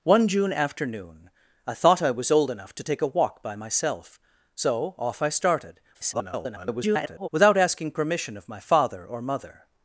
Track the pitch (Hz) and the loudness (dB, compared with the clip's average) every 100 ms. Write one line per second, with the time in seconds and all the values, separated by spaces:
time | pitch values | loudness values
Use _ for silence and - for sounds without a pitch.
0 | 160 214 220 196 196 151 143 - 139 110 | 6 4 6 0 -2 -2 -4 -4 -6 -6
1 | 87 80 87 _ _ _ - 113 160 180 | -12 -18 -20 _ _ _ -10 4 4 6
2 | 156 120 123 151 135 113 92 - - 147 | 2 -2 2 2 2 -4 -12 -12 -6 -2
3 | 143 175 127 - 110 104 110 - 156 92 | -2 0 0 -2 -10 -10 -4 -2 -2 -4
4 | - - _ _ _ - 143 117 165 180 | -10 -20 _ _ _ -4 -2 0 -4 -4
5 | 120 - 151 - 180 160 - - _ _ | -6 -2 -2 0 0 0 -4 -20 _ _
6 | - - 98 95 101 104 92 113 208 202 | -6 -4 -4 -6 -6 -6 -6 -2 0 0
7 | - 170 196 156 208 196 175 - 156 151 | -2 -10 -6 4 6 6 2 2 -4 -2
8 | 156 165 - 101 - 104 - 160 123 95 | -2 -2 -6 -12 -12 -14 2 4 4 -4
9 | 87 117 127 135 - - _ _ | -10 -8 -4 -6 -8 -20 _ _